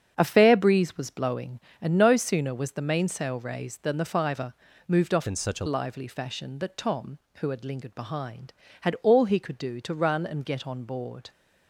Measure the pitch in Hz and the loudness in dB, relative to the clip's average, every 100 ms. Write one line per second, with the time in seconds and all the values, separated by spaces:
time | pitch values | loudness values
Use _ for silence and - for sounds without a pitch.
0 | _ - 170 208 220 233 196 196 170 - | _ -2 4 8 8 8 6 4 2 -4
1 | 131 - 127 123 123 123 _ _ 160 180 | -10 -4 -4 -4 -8 -14 _ _ 0 6
2 | 220 247 - 175 139 123 139 - 147 160 | 6 6 2 0 -2 -4 -6 -4 -2 0
3 | 180 - 139 127 123 127 127 - 151 147 | -2 -4 -6 -6 -8 -10 -10 -6 -4 -2
4 | 165 180 156 135 127 - _ _ - 175 | -2 -2 -2 -4 -8 -10 _ _ 0 2
5 | 170 175 123 92 - - 160 135 131 139 | 4 0 0 -4 -4 -4 -4 -4 -4 -8
6 | 131 - 127 - 127 139 185 - 233 139 | -10 -10 -8 -10 -10 -8 -10 -6 -4 -4
7 | 127 139 _ _ 147 131 131 135 123 - | -8 -16 _ _ -6 -6 -8 -10 -12 -12
8 | 117 147 127 113 131 _ _ - 175 - | -8 -8 -8 -12 -18 _ _ -4 -4 2
9 | 220 247 220 196 - 135 131 120 - 156 | 6 6 6 0 -2 -8 -6 -6 -8 -2
10 | 160 156 170 156 131 135 139 127 120 127 | 0 0 -4 -6 -4 -6 -6 -10 -8 -8
11 | 120 123 - _ _ _ | -8 -12 -18 _ _ _